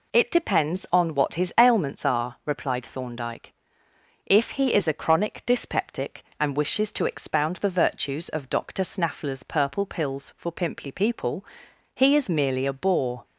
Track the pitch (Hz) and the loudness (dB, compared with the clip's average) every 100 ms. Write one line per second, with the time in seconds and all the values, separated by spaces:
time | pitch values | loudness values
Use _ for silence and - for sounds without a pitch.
0 | _ 226 - 349 - 190 147 180 - 180 | _ 0 2 0 2 0 2 -2 2 2
1 | 165 143 - - 180 - 247 226 143 - | 2 2 0 0 0 4 6 4 0 -2
2 | 143 123 120 - - 143 139 127 120 135 | 0 0 -2 -6 -6 -4 -2 -4 -4 -8
3 | 127 117 120 113 - _ _ _ _ _ | -8 -6 -8 -8 -18 _ _ _ _ _
4 | _ _ - 196 - - 269 208 165 - | _ _ 2 2 2 -2 2 2 2 -2
5 | - 160 214 - - 247 - 139 - - | 2 2 2 -4 0 0 0 -4 -4 -6
6 | 135 - _ _ 147 139 147 - 214 - | -6 -8 _ _ 0 2 0 0 0 0
7 | 170 - - 151 151 180 196 175 147 - | -2 -2 -4 -2 -2 -2 -2 2 0 0
8 | - 139 - 156 135 135 - - 185 - | -6 -4 -4 -6 -2 -4 -2 -4 -2 0
9 | 165 - 147 135 - 156 143 - 196 - | -2 -2 -6 -6 -4 0 0 -2 -6 -2
10 | 143 135 - _ 175 - 170 - 143 - | -4 -4 -10 _ -8 -4 -4 -4 -12 -2
11 | 214 - 123 160 - - - _ _ - | -2 0 -4 -4 -10 -20 -20 _ _ 0
12 | 269 294 - 156 139 131 135 135 190 170 | 2 4 2 0 0 0 -2 -2 0 0
13 | 127 123 - | -2 -6 -12